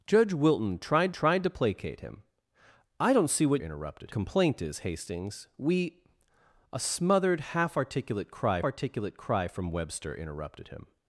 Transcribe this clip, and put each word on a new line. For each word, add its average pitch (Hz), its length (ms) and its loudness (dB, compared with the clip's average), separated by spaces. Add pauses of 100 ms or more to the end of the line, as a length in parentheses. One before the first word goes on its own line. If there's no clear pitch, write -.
Judge 208 260 6
Wilton 110 460 4
tried 175 340 2
tried 175 340 2
to 185 60 0
placate 95 500 -2
him: - 240 -14 (760)
"I 226 140 4
don't 185 160 6
see - 160 4
what 139 180 2
interrupted 76 540 -8
complaint 135 520 2
is, 76 180 -6
Hastings. 90 680 -8 (100)
We" 175 460 -2 (680)
A 127 60 -8
smothered, 180 640 2
half 170 360 -2
articulate 127 540 -2
cry 95 340 0
articulate 123 540 -4
cry 98 300 -2
from 87 260 -4
Webster 80 440 -4
interrupted 76 540 -10
him. - 160 -14 (220)